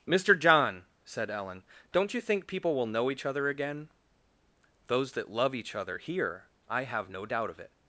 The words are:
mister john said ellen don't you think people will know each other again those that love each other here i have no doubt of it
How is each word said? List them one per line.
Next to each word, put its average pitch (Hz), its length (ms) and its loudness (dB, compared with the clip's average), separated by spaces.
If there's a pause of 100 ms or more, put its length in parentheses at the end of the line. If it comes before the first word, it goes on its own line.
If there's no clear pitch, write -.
mister 190 260 4
john 143 520 6 (200)
said 110 240 -6
ellen 95 340 -8 (280)
don't 202 200 0
you 240 100 -2
think 202 260 -2
people 175 260 0
will 127 140 2
know 117 240 0
each 131 120 -6
other 143 260 -2
again 147 420 -6 (960)
those 127 240 0
that - 180 -4
love 123 240 2
each 117 220 -8
other 92 240 -6
here 110 480 -4 (220)
i 123 140 -2
have 110 260 -4
no 95 160 -8
doubt 113 240 -2
of 82 100 -14
it - 100 -16 (200)